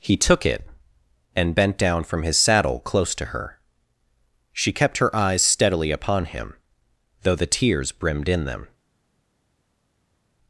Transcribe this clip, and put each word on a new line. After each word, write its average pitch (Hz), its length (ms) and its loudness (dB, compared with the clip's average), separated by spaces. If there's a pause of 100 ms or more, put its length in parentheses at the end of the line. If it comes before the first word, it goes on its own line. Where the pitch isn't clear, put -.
He 98 140 2
took - 300 2
it 64 160 -2 (720)
and 85 180 0
bent 98 240 2
down 85 260 0
from 80 200 -4
his 80 140 0
saddle 78 420 2
close - 360 -2
to - 100 -8
her. - 340 -10 (960)
She - 180 -2
kept - 260 0
her 123 160 2
eyes 95 280 2
steadily 85 500 2
upon 92 340 -2
him 55 300 -12 (680)
though 90 120 2
the 85 100 0
tears 82 460 0
brimmed 76 380 -2
in 85 160 0
them. 57 240 -10 (1800)